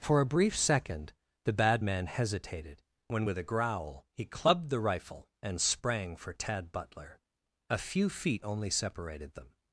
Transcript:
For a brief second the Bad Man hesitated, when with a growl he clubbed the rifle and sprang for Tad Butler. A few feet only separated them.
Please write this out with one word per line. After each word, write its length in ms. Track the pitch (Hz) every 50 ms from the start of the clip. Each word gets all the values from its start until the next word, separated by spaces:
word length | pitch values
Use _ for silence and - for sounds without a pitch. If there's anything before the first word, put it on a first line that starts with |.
For 180 | - - 151 143
a 60 | 143
brief 320 | 123 143 165 196 220 -
second 560 | - - - 151 135 - - 85 78 76 73 - _ _ _ _ _ _
the 100 | - 107
Bad 300 | 101 110 110 117 110
Man 260 | 107 98 95 92 90
hesitated, 760 | 87 - - 123 107 104 92 - - 92 82 76 76 73 _ _ _ _ _ _ _
when 180 | 117 110 110
with 140 | 104 92
a 60 | 90 87
growl 640 | - 113 113 117 117 110 92 78 76 - 73 _ _ _
he 120 | - 110
clubbed 420 | - - - - 160 175 175 165
the 100 | 143 135
rifle 520 | 120 107 107 92 87 - - 78 - - _ _ _
and 180 | - 104 90 87
sprang 580 | - - - - - 123 117 110 95 87 85
for 160 | - - - -
Tad 360 | - - - 110 98 85 82
Butler. 520 | - 92 - - - - 73 76 - _ _ _ _ _ _ _ _ _ _ _
A 80 | 117
few 320 | - - - - 185 202 190
feet 320 | - - - 170 117 98
only 300 | - 104 104 107 107 95
separated 640 | - - 113 95 - - 85 82 78 76 73 71 _
them. 180 | - 65 - _ _ _ _